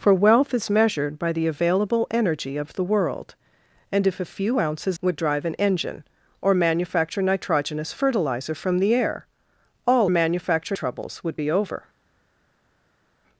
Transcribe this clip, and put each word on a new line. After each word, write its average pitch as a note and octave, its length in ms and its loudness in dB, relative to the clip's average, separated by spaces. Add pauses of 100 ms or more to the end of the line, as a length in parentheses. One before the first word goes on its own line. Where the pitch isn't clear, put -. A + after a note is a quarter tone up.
For G3 140 6
wealth A3 400 4
is A3+ 160 -4
measured D#3 480 0
by E3+ 120 -2
the E3 140 -2
available F#3+ 640 0
energy D#3+ 480 -2
of D3 160 -6
the F#3 100 -4
world, F3+ 520 -2 (560)
and G3 160 2
if F#3 120 0
a F3+ 60 -4
few G#3+ 320 -2
ounces E3+ 440 -2
would F3+ 140 0
drive D3 280 0
an E3+ 120 -2
engine G3 460 -2 (380)
or G3 140 2
manufacture E3+ 680 0
nitrogenous E3 720 -2
fertilizer D#3+ 640 0
from F3+ 240 -2
the G3+ 160 2
air A3 320 -2 (600)
all B3 240 4
manufacture E3+ 680 0
troubles C3+ 520 -6
would E3 140 -4
be D3 160 -2
over. F#3 320 -2 (1600)